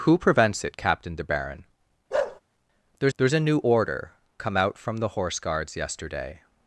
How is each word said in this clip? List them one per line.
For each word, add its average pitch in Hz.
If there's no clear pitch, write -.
"Who 160
prevents 117
it, -
Captain 87
de 80
Baron?" 71
"There's 135
there's 131
a 160
new 156
order 107
come 98
out 95
from 113
the 110
Horse 92
Guards 80
yesterday. 71